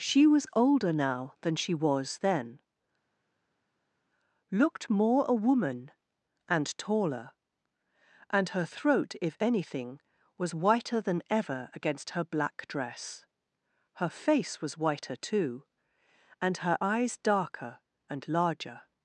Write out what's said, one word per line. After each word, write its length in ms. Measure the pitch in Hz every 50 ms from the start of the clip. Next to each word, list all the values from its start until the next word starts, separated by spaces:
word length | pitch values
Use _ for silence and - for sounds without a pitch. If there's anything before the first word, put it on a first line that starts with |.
She 240 | - - - 277 294
was 220 | 302 294 294 - - -
older 380 | 226 240 277 285 269 - 175
now 440 | 160 151 139 135 127 123 131 135 - _
than 140 | - 170 160
she 200 | 160 - - 175
was 420 | 147 156 151 139 135 135 131 - - -
then; 340 | 196 185 147 120 117 127 - _ _ _ _ _ _ _ _ _ _ _ _ _ _ _ _ _ _ _ _ _ _ _ _ _ _ _ _ _ _ _ _ _ _ _ _ _ _
looked 400 | 190 202 269 330 _ - - -
more 340 | 214 196 214 226 247 277 262 -
a 40 |
woman 600 | 247 220 202 247 277 254 190 139 127 123 127 143 _ _ _ _ _ _ _ _ _ _ _ -
and 280 | 175 160 143 - -
taller; 540 | - - - 214 214 202 160 135 120 113 139 _ _ _ _ _ _ _ _ _ _ _ _ _ _ _ _ _ _ - _
and 180 | - 196 190 -
her 160 | - 185 165
throat 500 | - - - - 294 277 208 - - - -
if 160 | - 165 - _
anything 640 | 214 247 240 202 165 - - 139 123 120 131 147 _ _ _ _ _ _ _
was 160 | - 180 165
whiter 480 | 170 160 165 202 226 240 - - 240 226
than 220 | 202 208 175 170 - _
ever 400 | 214 220 214 - 135 127 123 -
against 460 | - 165 - 156 143 147 - - - 180
her 60 | 165
black 420 | _ - 151 147 156 _ - -
dress; 600 | - - 147 131 120 - - - - - - _ _ _ _ _ _ _ _ _ _ _ _ _ _ _ -
her 80 | 180 160
face 520 | - - - - 311 269 - - - -
was 160 | 165 143 -
whiter 380 | 160 156 160 147 139 - - 131
too, 500 | - - - 214 208 175 131 120 135 - _ _ _ _ _ _ _ _ _ _ _ _ _ - _
and 240 | 175 185 180 - -
her 140 | 180 170 -
eyes 380 | 196 196 214 233 247 233 -
darker 640 | - - 214 208 196 175 - - - - 120 131 - _ _ _ _ _ _
and 200 | 147 139 - -
larger. 540 | 151 170 175 170 156 _ - 123 120 117 - _ _ _